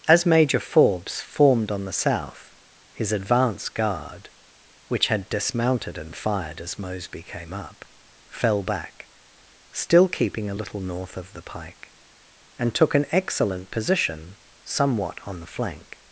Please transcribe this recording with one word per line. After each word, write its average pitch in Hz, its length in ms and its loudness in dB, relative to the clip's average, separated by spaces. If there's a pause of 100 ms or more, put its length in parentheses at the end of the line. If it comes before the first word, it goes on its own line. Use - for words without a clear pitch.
As 170 180 6
Major 160 340 6
Forbes 104 600 4
formed 120 500 4
on 98 140 -2
the 95 80 -6
south, 87 600 -4 (360)
his 104 200 -4
advance 107 580 0
guard, 95 600 -4 (580)
which - 200 0
had 101 220 -2
dismounted 113 680 -2
and 80 180 -10
fired 85 460 -4
as - 160 -8
Mosby 92 440 -8
came 82 300 -12
up, 98 320 -10 (420)
fell 107 360 0
back, 95 480 -6 (600)
still 175 360 4
keeping 104 420 -2
a 98 40 -4
little 101 280 -6
north 92 360 -6
of 90 160 -10
the 85 100 -14
pike, - 500 -14 (640)
and 120 180 0
took - 200 4
an 143 160 4
excellent 101 600 -2
position 95 640 -4 (260)
somewhat 113 640 0
on 92 140 -6
the 78 60 -12
flank. - 520 -8 (140)